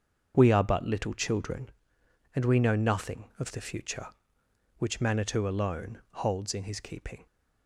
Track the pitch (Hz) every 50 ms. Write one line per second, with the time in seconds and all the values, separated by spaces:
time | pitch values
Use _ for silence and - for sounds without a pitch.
0 | _ _ _ _ _ _ - 139 127 117 110 101 101 104 98 92 - 117 110 104
1 | - 107 104 - - - 113 104 - - - - 131 - - _ _ _ _ _
2 | _ _ _ _ _ _ _ 135 123 120 127 123 120 113 107 107 110 113 104 95
3 | - - 101 - - - _ - - - - 101 - - - - - - - -
4 | - - - _ _ _ _ _ _ _ _ _ _ _ _ _ 123 113 - -
5 | 120 113 107 110 104 - - 113 101 98 95 101 104 98 85 78 - - 113 -
6 | _ _ - - - 113 95 92 104 - - 101 95 104 104 - - - - -
7 | _ - 139 - - _ _ _ _ _ _ _ _